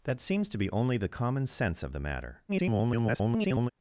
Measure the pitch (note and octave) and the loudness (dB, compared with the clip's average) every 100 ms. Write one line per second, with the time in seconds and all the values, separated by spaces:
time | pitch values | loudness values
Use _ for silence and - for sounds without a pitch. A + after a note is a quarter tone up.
0 | - B2+ - G3 G#3 G2+ F#2+ F#2+ B2 A#2+ | -2 -4 0 0 0 0 0 2 2 2
1 | F#2+ - B2 C3+ C3 - A2+ E2 D2 C#2+ | 0 0 -2 0 -2 0 0 0 -4 -4
2 | C#2+ C2+ A#1+ - - G3 F3+ G#2+ A#2 A#2+ | -4 -4 -8 -14 -4 0 2 2 2 2
3 | A2+ - G#2+ A#2+ G3 B2+ A#2+ _ | 0 2 0 2 2 2 0 _